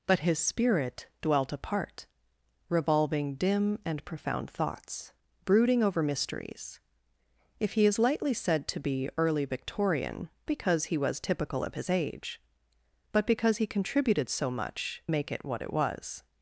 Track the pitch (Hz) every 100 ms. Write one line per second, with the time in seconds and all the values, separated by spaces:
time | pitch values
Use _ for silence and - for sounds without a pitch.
0 | - 185 165 160 - - 247 185 127 -
1 | - _ 156 147 135 143 - 202 - -
2 | - _ _ _ _ _ _ 170 156 151
3 | 151 151 143 139 185 202 202 208 165 151
4 | - 156 - 127 - - 156 - - -
5 | - _ _ _ - 208 240 247 208 175
6 | 151 143 - - 50 - - - _ _
7 | _ _ _ _ _ _ 214 220 208 202
8 | 240 302 294 233 - 156 - 165 143 135
9 | 131 - 165 151 139 127 - - 202 151
10 | 69 - 165 _ - 302 190 165 - 156
11 | 135 - - 180 147 131 - 127 127 180
12 | 139 - - - _ _ _ _ _ _
13 | _ 214 208 226 226 214 214 202 185 277
14 | 262 170 123 - 131 123 73 - - -
15 | - 156 - - - 120 - 156 135 -
16 | - - _ _